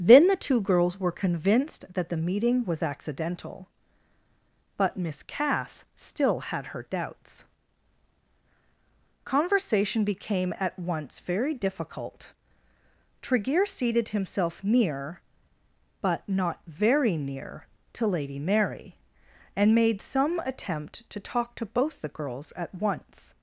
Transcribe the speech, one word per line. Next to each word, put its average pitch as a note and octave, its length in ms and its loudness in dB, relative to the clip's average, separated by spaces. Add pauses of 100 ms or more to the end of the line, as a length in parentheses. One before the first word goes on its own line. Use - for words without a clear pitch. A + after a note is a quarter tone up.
Then C4 240 12
the G4 140 2
two B3 200 2
girls F3+ 380 2
were F3+ 120 0
convinced F#3+ 800 0
that F3 160 -4
the D#3+ 160 -2
meeting A3+ 420 0
was E3+ 160 -2
accidental; E3 840 -6 (1080)
but F#3+ 180 2
Miss E3+ 280 -4
Cass G3+ 640 -4 (100)
still G3+ 460 0 (100)
had C#3 160 -4
her B2 180 -10
doubts. - 640 -8 (1800)
Conversation B3+ 800 0
became F#3 560 -2
at F#3+ 180 -2
once E3 400 -4
very B3 360 -2
difficult. - 800 -6 (880)
Tregear B3+ 420 0
seated A#3 440 0
himself F#3+ 540 -2
near, F3 600 0 (800)
but F3 240 0
not F#3+ 400 0
very G#3 500 2
near, C#3 480 -8 (300)
to A3+ 120 0
Lady C#3+ 320 -2
Mary, F3 580 -2 (580)
and G#3 200 6
made A3+ 280 2
some D4+ 420 0
attempt - 640 -6
to - 100 -10
talk - 360 -4
to A#3 100 -6
both C4+ 380 -2
the - 100 -6
girls C#3 460 -8
at F3 180 -8
once. F3+ 580 -4 (100)